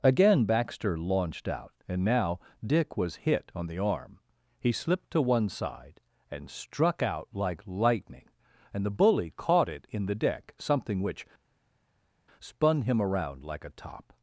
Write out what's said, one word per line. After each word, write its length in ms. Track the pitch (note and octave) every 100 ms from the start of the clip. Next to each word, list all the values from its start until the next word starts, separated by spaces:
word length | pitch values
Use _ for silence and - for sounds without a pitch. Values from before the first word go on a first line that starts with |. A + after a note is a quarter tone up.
Again 420 | C3+ C3 G3+ F3+
Baxter 520 | G#2+ A2 A#2 - G#2+ E2
launched 500 | E2+ F#2+ F2 - -
out, 260 | C2+ - _ -
and 160 | F#2
now 360 | G2 B2 F2+ F2+ - _
Dick 320 | G#2+ D#3 D#3 -
was 200 | F2+ -
hit 340 | - D3 -
on 140 | F2 E2+
the 100 | E2+
arm. 420 | G#2 D#2 - - _ _ _ _
He 120 | A#2+
slipped 400 | A#2 - F3+ _
to 100 | E3
one 280 | B2 A#2+ G#2
side, 500 | - E2+ - - - _ _ _
and 200 | D2 C#2+
struck 540 | - - - E3 -
out 240 | A2+ D#2 -
like 280 | G2 F#2+ F2
lightning, 640 | - F#2 A#2 A#2+ - A#2+ _ _ _ _ _
and 120 | G2+
the 60 | G2+
bully 400 | G2+ G#3 D#3 E2+
caught 360 | - - F3 G2+
it 180 | D2 _
in 160 | G#2
the 100 | G2
deck, 400 | G#2 C#3+ C2 - -
something 440 | - C#3+ - G2
which, 240 | F#2+ D#2+ - _ _ _ _ _ _ _ _ _ _ _
spun 420 | - - D3+ D#3
him 200 | A2+ A#2
around 420 | G2 F#2+ D2+ C2+
like 200 | D2 D2+
a 60 | D2+
top. 420 | - - - _ -